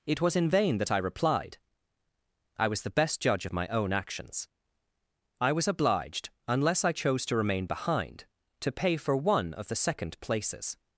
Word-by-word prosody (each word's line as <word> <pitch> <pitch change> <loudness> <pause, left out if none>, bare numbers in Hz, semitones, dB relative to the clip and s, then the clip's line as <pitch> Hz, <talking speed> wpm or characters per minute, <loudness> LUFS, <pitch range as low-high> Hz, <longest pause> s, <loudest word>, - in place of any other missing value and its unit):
It 150 -1 0
was 175 +1 +2
in 170 -2 +3
vain 190 - +4
that 105 - -1
I 100 - +3
replied 95 -2 0 1.0
I 110 - +3
was 105 -1 -2
the - - -6
best 155 +1 +2
judge - - +2
of - - -7
my 90 0 -2
own 110 -4 -1
actions; 100 -1 -4 0.9
I 130 +3 +4
was 165 +5 +1
obliged, 160 -7 0 0.2
unless 150 +9 +3
I 175 -2 +3
chose 135 -5 0
to 120 - 0
remain 100 -4 +1
behind, - - -3 0.4
to - - -1
pay 180 -3 +1
for 140 -1 0
one 135 - +2
of - - -10
the - - -3
second 80 - -2
places. 110 -3 -3
130 Hz, 180 wpm, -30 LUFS, 105-165 Hz, 1.0 s, vain